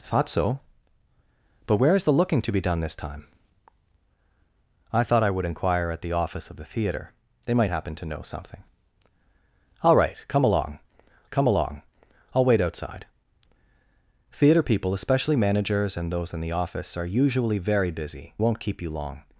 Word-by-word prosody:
"Thought - - +1
so. 130 +2 +2 1.1
But 105 - +4
where 145 - +5
is 195 - +2
the 150 - +5
looking 165 -4 +3
to 115 +1 -3
be 100 - +1
done 90 -2 -1
this 80 0 0
time?" 75 -1 -11 1.6
"I 115 +1 +3
thought 115 0 +3
I 105 - +3
would 95 -2 -2
inquire 85 0 -1
at 85 - -8
the 85 0 -5
office 85 -1 -2
of - - -16
the - - -13
theatre. - - -4 0.3
They 120 - -1
might 115 -5 +3
happen 80 -2 -5
to 85 - -10
know 75 -2 -8
something." - - -10 1.2
"All - - +7
right, - - +3
come - - +2
along - - +1 0.5
come - - +1
along. 75 -1 0 0.5
I'll 130 0 +4
wait 115 -5 +5
outside. 85 -2 -2 1.2
Theatre 155 +3 +5
people, 95 -6 0
especially 130 +8 +2
managers 100 -2 +1
and 85 0 -4
those 85 0 -3
in 80 - -6
the 80 +1 -5
office, 90 0 -2
are 90 +8 -2
usually 125 -6 +2
very 100 -1 0
busy 80 -2 -9
won't 115 0 +1
keep 105 -5 -6
you 85 - -5
long." 75 -1 -8
95 Hz, 170 wpm, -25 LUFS, 85-115 Hz, 1.6 s, All